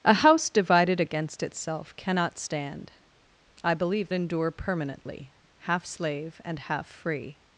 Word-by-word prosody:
'A 220 - +9
house 310 +5 +7
divided 180 -3 +5
against 155 -2 -2
itself 160 -1 -6
cannot 180 -2 -1
stand.' 145 -3 -6 0.7
I 170 - +4
believe 185 +3 -1
endure 170 -2 -1
permanently, 145 -5 -6 0.3
half 175 +1 -1
slave 155 0 -6
and 165 -4 -7
half 150 +1 -4
free. 145 -3 -7
170 Hz, 125 wpm, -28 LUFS, 155-180 Hz, 0.7 s, A